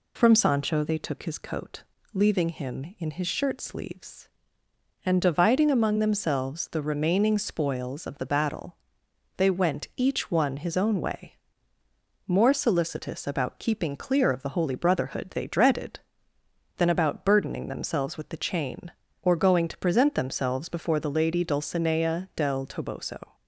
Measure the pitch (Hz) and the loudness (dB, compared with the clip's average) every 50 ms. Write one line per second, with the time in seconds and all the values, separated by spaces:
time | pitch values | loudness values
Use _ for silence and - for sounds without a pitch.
0 | _ _ _ - 240 233 226 - - 160 143 143 143 - 160 151 151 156 160 156 | _ _ _ 4 6 8 8 6 6 2 2 2 0 0 -2 -2 0 0 -2 -4
1 | - - 160 _ - 165 151 - - - - - - - - - - _ _ _ | -4 -6 -8 _ -6 -8 -8 -8 -8 -6 -6 -6 -6 -10 -18 -20 -20 _ _ _
2 | _ _ - 190 202 214 196 196 170 170 160 - 143 127 123 131 139 170 208 _ | _ _ 0 2 2 2 4 2 0 -2 -2 -4 -6 -6 -6 -6 -8 -10 -8 _
3 | 170 156 - - 180 - - - 285 277 262 - - - - - - - - 185 | -6 -6 -4 -4 -6 -4 -2 -2 -2 -2 -2 -4 -10 -10 -8 -8 -8 -8 -10 -12
4 | - - - - - _ _ _ _ _ _ _ _ _ _ _ _ _ _ _ | -14 -20 -20 -20 -20 _ _ _ _ _ _ _ _ _ _ _ _ _ _ _
5 | _ 185 185 180 175 180 151 - 175 208 254 269 302 302 285 240 220 214 208 208 | _ 2 2 4 4 4 4 4 4 4 4 4 4 2 4 2 2 2 2 2
6 | 214 214 208 - - 165 143 135 131 135 143 170 - - - 160 143 151 147 147 | 2 0 0 0 0 0 0 0 -2 -4 -6 -8 -10 -6 -4 -4 -2 -2 -2 0
7 | 151 160 175 196 208 214 214 208 - - - - 151 143 131 123 127 123 135 - | 0 0 2 2 2 2 0 0 -4 -6 -4 -2 0 0 0 -2 -4 -6 -6 -6
8 | - - 143 - 143 143 143 143 151 147 - - - 175 - _ _ _ _ _ | -8 -10 -6 -6 -4 -2 0 0 0 -2 -4 -6 -12 -14 -16 _ _ _ _ _
9 | _ _ _ _ _ _ _ - 190 196 180 185 185 160 147 151 - - _ - | _ _ _ _ _ _ _ 2 2 2 4 2 0 0 0 -2 -10 -10 _ 0
10 | 247 269 269 - - - 175 165 151 139 135 143 147 175 - 180 202 226 214 180 | 0 0 0 -2 -4 0 0 0 0 0 -2 -4 -6 -2 0 0 2 2 0 0
11 | 131 - - - - - _ _ _ _ _ _ _ _ _ _ _ _ _ _ | -2 -4 -6 -8 -12 -20 _ _ _ _ _ _ _ _ _ _ _ _ _ _
12 | _ _ _ _ _ - 175 185 226 262 277 - - 247 185 170 160 - - - | _ _ _ _ _ 0 2 4 6 6 4 4 2 2 2 2 0 0 -4 -8
13 | - 147 - - - 143 143 - 127 - - _ - - 220 _ 180 147 139 - | -6 -6 -8 -6 -6 -4 -2 0 -2 -2 -4 _ -2 -2 -2 _ -2 -4 -4 -6
14 | - - 262 285 254 160 127 131 - - - 180 165 135 131 - - 175 185 - | -4 0 2 2 4 2 2 0 -4 -4 -2 0 0 0 -2 0 2 2 2 2
15 | 131 - - - - - - - 127 - - 170 220 277 - - - - - - | 0 -4 -4 -8 -8 -4 -6 -6 -6 -2 2 4 4 4 4 0 -6 -12 -14 -18
16 | _ _ _ _ _ _ _ _ _ _ _ _ _ _ _ - 175 175 170 160 | _ _ _ _ _ _ _ _ _ _ _ _ _ _ _ 0 0 2 2 2
17 | 165 151 - - _ 196 208 208 147 139 123 123 131 - 135 131 - - - 147 | 0 0 -2 -2 _ 2 2 2 2 0 -6 -6 -6 -8 -8 -8 -6 -4 -2 -2
18 | 135 143 - - 151 _ - - - - - 170 147 127 - - - 175 - _ | -2 -4 -6 -10 -10 _ -8 -8 -6 -4 -2 -2 -2 -4 -6 -10 -12 -16 -18 _
19 | _ _ _ _ _ 180 175 156 196 190 180 175 170 165 - _ - 180 175 220 | _ _ _ _ _ 2 2 4 4 4 4 4 2 0 -4 _ -2 2 4 4
20 | 277 294 - - 127 131 - - 139 127 127 131 165 - - 165 - - 156 151 | 4 4 2 0 -2 -2 -4 -2 -2 -2 -2 -2 -4 -6 -8 -6 -2 0 0 0
21 | 151 147 143 156 160 165 165 175 175 - 151 147 147 - - 170 165 160 160 160 | 0 -2 0 0 0 2 0 -2 0 0 -2 -2 -2 -2 -2 0 0 2 0 0
22 | 165 165 160 170 190 - _ - 151 143 135 135 135 131 - - 131 123 110 - | 0 0 -2 -2 -6 -8 _ -2 0 0 0 -2 -4 -6 -6 -6 -6 -6 -6 -8
23 | - - - - - - _ _ _ | -8 -10 -10 -10 -12 -16 _ _ _